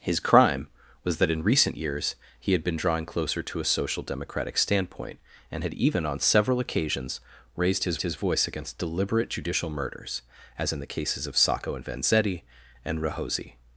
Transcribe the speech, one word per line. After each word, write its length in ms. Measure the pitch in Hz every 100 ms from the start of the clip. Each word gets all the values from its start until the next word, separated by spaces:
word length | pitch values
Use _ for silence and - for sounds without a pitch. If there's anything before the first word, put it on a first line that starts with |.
His" 180 | - 87 -
crime" 380 | 123 113 69 71 - - -
was 140 | 90 80
that 120 | 85
in 140 | 80
recent 340 | 87 139 - 62
years 380 | 78 71 - - - _
he 140 | -
had 100 | 90
been 120 | 87
drawing 300 | 82 90 82
closer 380 | 80 87 80 85
to 160 | 78 82
a 60 |
Social 360 | 76 - 71 -
Democratic 560 | - 67 73 - - -
standpoint 640 | - 101 92 - 57 - - - _
and 120 | 76
had 120 | 80
even 320 | - 151 120 78
on 120 | 73
several 400 | - 107 110 127
occasions 600 | 123 95 78 - 65 - - - -
raised 280 | - 87 95
his 160 | 95 82
his 160 | 90 80
voice 320 | 98 80 78
against 300 | 76 73 -
deliberate 520 | 85 85 101 113 -
judicial 400 | - 78 80 82
murders, 520 | 76 65 - - - _ - - -
as 140 | -
in 80 | 73
the 60 | -
cases 400 | - 76 - 73
of 100 | -
Sacco 380 | - 64 - 67
and 100 | 65
Vanzetti 560 | 62 - 110 101 87 - - - -
and 140 | - 80
Rahosi. 600 | 78 80 69 - - - -